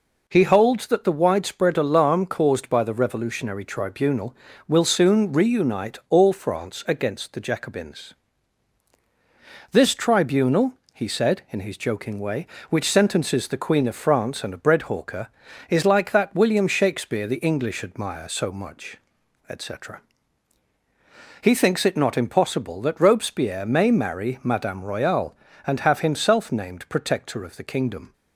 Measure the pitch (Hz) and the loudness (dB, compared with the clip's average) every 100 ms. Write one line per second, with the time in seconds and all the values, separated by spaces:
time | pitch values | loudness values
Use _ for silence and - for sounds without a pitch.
0 | _ _ _ 175 185 196 233 247 - 233 | _ _ _ 4 6 6 6 2 -2 -2
1 | - 147 175 196 - - 180 165 147 160 | 0 2 2 2 -2 0 0 2 2 4
2 | 147 170 185 - 151 135 - 120 113 110 | 4 2 -2 0 2 2 0 0 0 0
3 | 123 113 117 - 110 101 101 - 98 101 | -2 -2 -6 -6 -6 -8 -8 -8 -8 -2
4 | 139 127 98 _ - - - 160 165 - | -2 -2 -6 _ -20 -20 0 0 2 2
5 | 180 214 208 143 226 240 143 101 107 - | 4 4 2 2 2 2 0 -2 -6 -12
6 | _ 165 196 185 - 82 87 - - 156 | _ 4 4 2 -6 -6 -8 -10 -6 -2
7 | 123 98 - - 117 117 - 92 78 69 | -4 -4 -12 -10 -6 -8 -8 -12 -14 -18
8 | - _ _ _ _ _ _ _ _ _ | -20 _ _ _ _ _ _ _ _ _
9 | _ _ _ _ - - - 220 269 - | _ _ _ _ -20 -20 0 4 4 2
10 | - 220 143 135 131 156 254 - _ - | 2 2 2 2 2 2 0 -4 _ -8
11 | 107 - 120 185 _ 107 101 92 123 107 | -6 0 0 0 _ -10 -8 -6 -6 -6
12 | - 104 101 113 175 - - 160 - 196 | -8 -8 -6 -8 -10 -20 -4 -4 2 2
13 | 202 180 143 135 - 127 - 156 123 - | 4 0 0 -2 -2 -8 0 0 0 -2
14 | - 139 110 143 104 92 147 160 - 92 | 2 2 2 -6 -10 -2 2 0 0 -8
15 | - 92 113 _ - - - 170 185 202 | -8 -12 -12 _ -20 -20 -4 0 2 2
16 | 190 208 190 170 226 214 190 - 196 147 | 2 0 0 0 2 2 0 2 0 0
17 | - 110 104 135 165 151 117 - 95 - | -6 -6 -4 -2 0 0 -2 -6 -12 -8
18 | 101 82 80 - 104 98 87 - - - | -8 -8 -10 -6 -4 -6 -12 -14 -18 -20
19 | _ _ _ _ _ - - - - - | _ _ _ _ _ -14 -12 -14 -14 -18
20 | _ _ _ _ _ _ _ _ _ _ | _ _ _ _ _ _ _ _ _ _
21 | _ - - - 214 247 190 180 196 156 | _ -20 -20 -2 2 4 2 2 0 2
22 | 135 127 120 - 175 156 92 87 135 - | 0 0 0 0 0 -2 -8 -6 -6 4
23 | 180 226 - - 117 92 101 143 220 220 | 4 4 -2 -4 -4 -4 0 2 4 2
24 | 101 85 110 127 123 113 104 95 95 101 | 0 -4 -6 -4 -4 -2 -4 -8 -8 -2
25 | 147 160 80 _ _ - - 139 156 147 | 0 0 -4 _ _ -10 -6 0 0 2
26 | 160 143 - 220 - 113 92 90 - 147 | -2 0 2 0 0 -6 -6 -14 -8 -8
27 | - 135 - 117 90 - 120 135 127 92 | -4 -6 -4 -12 -12 -16 -10 -6 -6 -8
28 | 87 _ _ | -16 _ _